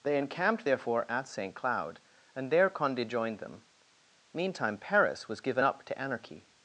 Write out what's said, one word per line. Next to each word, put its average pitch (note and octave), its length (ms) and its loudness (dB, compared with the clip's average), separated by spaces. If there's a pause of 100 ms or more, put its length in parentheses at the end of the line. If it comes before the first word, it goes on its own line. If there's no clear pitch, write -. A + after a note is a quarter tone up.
They C#3+ 140 4
encamped F3+ 480 0
therefore A#2+ 460 2
at B2+ 180 -2
Saint G2 280 -6
Cloud, G2+ 440 -2 (360)
and C3 160 -4
there F3+ 180 6
Conde C3 400 0
joined A2+ 300 -2
them. - 240 -14 (720)
Meantime D3+ 440 -2
Paris F#3+ 500 2
was G#2+ 140 -6
given B2+ 240 2
up C3+ 220 2
to - 140 -8
anarchy. B2 480 -8 (200)